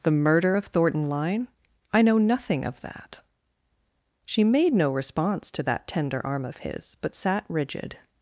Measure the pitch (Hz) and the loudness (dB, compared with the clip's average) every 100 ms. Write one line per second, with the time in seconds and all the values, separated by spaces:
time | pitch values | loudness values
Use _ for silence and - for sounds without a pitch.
0 | 170 151 151 165 185 196 - 175 165 151 | 2 2 4 4 2 0 0 2 2 0
1 | 147 147 156 214 247 _ _ _ _ 214 | -2 -2 -2 -4 -6 _ _ _ _ 4
2 | 226 220 214 247 - 147 131 - - - | 6 4 2 0 0 -2 -2 -8 -14 -16
3 | - - _ _ _ _ _ _ _ _ | -18 -20 _ _ _ _ _ _ _ _
4 | _ _ - - 214 262 339 226 147 135 | _ _ -4 2 4 4 4 4 2 0
5 | 135 - 175 196 - - 139 - - 175 | -2 -2 -2 -2 -6 -6 -4 -4 -4 -4
6 | 143 131 135 139 127 - - - - - | -2 -4 -4 -4 -6 -8 -10 -10 -12 -8
7 | 156 - 190 196 - 165 139 - - - | -8 -4 -2 -2 -2 -4 -4 -8 -10 -14
8 | _ _ | _ _